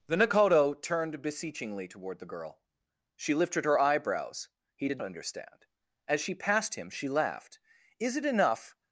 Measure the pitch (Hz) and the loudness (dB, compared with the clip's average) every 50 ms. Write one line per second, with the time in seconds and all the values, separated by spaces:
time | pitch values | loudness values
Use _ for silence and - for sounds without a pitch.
0 | _ - 156 180 226 220 202 208 208 190 175 156 143 143 147 - - - 175 165 | _ -2 2 2 4 4 6 4 6 8 8 8 6 6 2 -4 -4 -2 -2 -2
1 | 160 160 151 143 131 151 147 - - 160 151 - 131 107 104 98 92 92 - 101 | -2 -4 -6 -4 -6 -6 -6 -4 -8 -8 -8 -8 -8 -6 -6 -6 -8 -10 -12 -10
2 | 92 95 90 87 92 85 87 85 80 78 - _ _ _ _ _ _ _ _ _ | -8 -8 -8 -8 -10 -10 -8 -8 -8 -10 -12 _ _ _ _ _ _ _ _ _
3 | _ _ _ - - - 147 151 175 170 - 165 135 147 143 127 139 143 147 147 | _ _ _ -6 -2 0 2 2 2 0 0 -2 2 2 4 4 4 4 2 2
4 | - 104 95 80 71 - - - - _ _ _ _ _ _ _ 139 139 139 - | 0 -2 -2 -2 -4 -6 -10 -12 -14 _ _ _ _ _ _ _ -4 -4 -4 -4
5 | - 95 87 80 78 - - - - - - _ _ _ _ _ _ _ _ _ | -6 -10 -10 -10 -10 -10 -10 -10 -14 -14 -20 _ _ _ _ _ _ _ _ _
6 | _ - 147 147 - - 180 185 - 202 208 220 208 - - - 87 92 - - | _ -2 -2 -2 -2 -6 -8 -4 -2 0 0 0 0 -2 -8 -10 -10 -10 -10 -8
7 | - 135 135 151 147 104 69 55 - - - _ _ _ _ _ _ _ _ _ | -6 0 0 0 0 0 -2 -8 -14 -20 -20 _ _ _ _ _ _ _ _ _
8 | 220 254 240 302 262 302 254 208 180 127 113 - - - - _ _ _ | -4 -2 -2 -2 -2 0 2 4 4 4 2 -2 -6 -18 -20 _ _ _